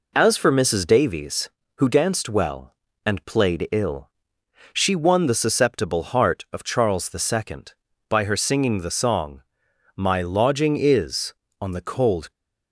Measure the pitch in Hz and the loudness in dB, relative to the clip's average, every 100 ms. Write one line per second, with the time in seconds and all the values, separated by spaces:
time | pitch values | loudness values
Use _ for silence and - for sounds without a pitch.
0 | _ 139 196 220 170 135 131 107 87 113 | _ 2 2 4 2 2 2 0 4 4
1 | 147 82 73 - - _ _ - 135 143 | 4 -4 -8 -8 -8 _ _ -2 2 2
2 | 175 180 - 104 82 67 65 _ _ _ | 2 -2 -2 -2 -2 -6 -16 _ _ _
3 | 107 98 - 113 95 82 87 85 85 69 | -4 -4 -2 2 2 2 -2 -2 -4 -6
4 | - _ _ _ _ _ - - - 185 | -14 _ _ _ _ _ -12 -4 -2 2
5 | 160 180 160 113 113 - 120 - 92 85 | 2 2 2 0 0 2 0 0 -2 -2
6 | 78 123 104 - - - - - 110 92 | -2 2 2 0 -8 -12 -6 0 0 0
7 | - - - 113 - 69 - _ _ _ | -4 -6 -4 -4 -6 -14 -16 _ _ _
8 | _ 107 104 - - 139 131 104 85 - | _ -2 0 -2 0 0 0 -2 -4 -2
9 | 123 101 76 71 _ _ _ _ _ - | 0 -2 -4 -12 _ _ _ _ _ -4
10 | 95 92 90 95 123 143 151 147 147 127 | -2 0 0 0 2 2 -2 2 2 2
11 | 71 - - _ _ _ 98 90 - - | 0 -8 -8 _ _ _ -8 -8 -8 -2
12 | 123 90 - _ _ _ _ | 0 0 -6 _ _ _ _